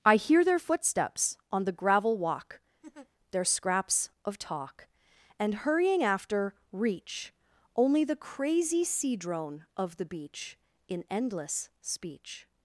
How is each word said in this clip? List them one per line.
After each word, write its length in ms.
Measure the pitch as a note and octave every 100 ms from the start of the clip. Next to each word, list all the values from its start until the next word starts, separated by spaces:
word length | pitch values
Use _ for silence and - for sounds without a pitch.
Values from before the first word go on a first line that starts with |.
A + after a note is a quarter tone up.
I 120 | G#3+
hear 280 | G#3+ - D#4+
their 140 | F4 F4
footsteps 800 | - E4+ - - D3 - - - _
on 140 | G3 G3
the 80 |
gravel 420 | E3+ F#3+ G3 A3 A3
walk, 460 | E3 C#3+ - - _ _ D#4 D4+ C4 _ _
Their 120 | F#3
scraps 640 | F3+ - F#3 F#3 - - - _
of 140 | - G3+
talk, 480 | - D#3 C3+ - - _ _ _ _ -
And 240 | G#3+ G#3
hurrying 400 | D4 D#4+ F#4 F#4+
after, 520 | A3+ G3 - G#3 G3+ _ _
reach 640 | F#3+ A#3 F3+ - - - _ _ _ _ -
Only 260 | C4 D4+
the 140 | D4 D4+
crazy 680 | - - C#4 E4 D#4+ E4+
sea 320 | F4 - C#4
drone 520 | A3+ E3+ E3 D#3 D3 - -
of 200 | F#3 E3+
the 100 | E3+
beach 500 | E3+ D3 - - - _ _ _
In 160 | F3+ -
endless 580 | G3 B3+ F3+ D3+ - - _
speech. 680 | - - F3 C#3+ - - - _